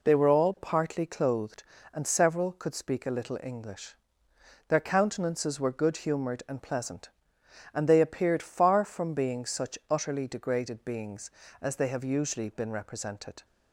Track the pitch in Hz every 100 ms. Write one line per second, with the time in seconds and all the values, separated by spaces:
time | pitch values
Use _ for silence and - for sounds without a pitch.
0 | - 147 143 147 175 196 - 160 160 -
1 | 165 - 143 117 107 - _ - - 156
2 | 143 - 165 170 180 180 156 - - 127
3 | 135 123 - 127 131 123 110 95 - _
4 | _ _ _ _ - - _ 156 - 190
5 | 208 - 170 165 156 143 131 131 156 156
6 | 156 143 131 123 - 135 - 131 - 87
7 | - _ _ _ _ - - - 151 160
8 | 160 - 175 165 - - 180 202 202 -
9 | 165 143 131 123 123 - 127 - _ 151
10 | - 139 131 120 - 123 123 113 - 117
11 | 107 101 - _ - - 139 - 135 131
12 | 131 139 147 - 107 - 113 107 - 110
13 | 104 101 - - _ _ _